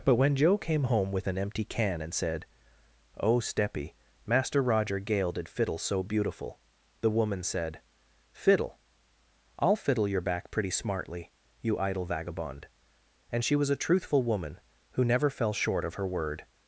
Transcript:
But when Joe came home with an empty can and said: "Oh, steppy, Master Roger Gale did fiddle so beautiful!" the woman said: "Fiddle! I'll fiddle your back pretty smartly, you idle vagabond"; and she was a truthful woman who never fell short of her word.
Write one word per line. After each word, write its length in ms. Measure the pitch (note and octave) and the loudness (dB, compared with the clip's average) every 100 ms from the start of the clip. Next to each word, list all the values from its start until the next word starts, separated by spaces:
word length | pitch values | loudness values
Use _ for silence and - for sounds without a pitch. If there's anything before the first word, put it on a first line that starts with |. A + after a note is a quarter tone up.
But 120 | - | 4
when 200 | A#2 C#3 | 4 4
Joe 220 | C3+ D#3 G3+ | 4 4 4
came 280 | - D#3 | 0 0
home 280 | C3+ A#2 G2 | 2 2 2
with 140 | G2 G2 | 0 -2
an 120 | F#2 | -2
empty 260 | G2+ - | -2 -4
can 360 | G#2 - G#2+ E2 | -4 0 0 -2
and 140 | D#2+ | -4
said: 320 | - E2+ D#2+ - _ _ _ _ _ _ - | -2 -2 -4 -8 _ _ _ _ _ _ -2
"Oh, 200 | G#2+ A#2+ | 2 2
steppy, 560 | - - G#2 - D2 _ _ _ | 0 -2 -2 -2 -8 _ _ _
Master 380 | - B2 B2+ C#3+ | 0 0 2 0
Roger 380 | B2+ A2 G#2 G2 | 2 2 2 -4
Gale 320 | G#2 G#2 F2+ | 0 0 0
did 160 | F2 E2+ | -2 -8
fiddle 300 | - A2 E2 | -2 -2 -2
so 260 | - G2 | -2 -2
beautiful!" 560 | G2 G#2+ F2+ - - - _ _ _ _ | 0 0 -2 -4 -12 -12 _ _ _ _
the 100 | A2+ | 0
woman 320 | G#2+ G#2+ F#2+ | 2 0 -2
said: 380 | F2+ F#2 E2 - _ _ _ _ _ | -4 -4 -4 -8 _ _ _ _ _
"Fiddle! 460 | - - G#3 D2+ - _ _ _ _ _ _ _ - | 0 4 4 2 -8 _ _ _ _ _ _ _ -2
I'll 180 | D3 G#3 | 0 2
fiddle 300 | - A#2 G2+ | 2 2 2
your 140 | F#2+ | 0
back 320 | F#2 F2 - | 0 -2 -4
pretty 180 | - G2 | -4 -2
smartly, 600 | - A2+ F#2+ - F2 - _ _ _ | -4 -2 -4 -4 -10 -12 _ _ _
you 160 | A2 G#2+ | -2 0
idle 260 | G2 F#2 | 0 -2
vagabond"; 640 | F2 E2 E2 E2+ D#2 C#2 - _ _ _ _ _ _ | -2 -4 -4 -6 -8 -10 -16 _ _ _ _ _ _
and 120 | A#2 | -4
she 120 | - D3 | 0 0
was 140 | C#3 | 2
a 140 | C#3+ | 0
truthful 380 | - F3+ - C#3+ | 2 0 2 0
woman 380 | A#2 G#2 D#2+ F2 _ _ _ | 2 -2 -4 -10 _ _ _
who 120 | - | -2
never 260 | A#2+ B2 C#3+ | 2 2 0
fell 220 | - A2 | 0 -2
short 320 | G#2 - F#2 | 0 -2 0
of 100 | E2+ | -2
her 120 | F#2 G2 | -4 -2
word. 400 | F2+ D#2 D2+ - _ | -2 -2 -6 -12 _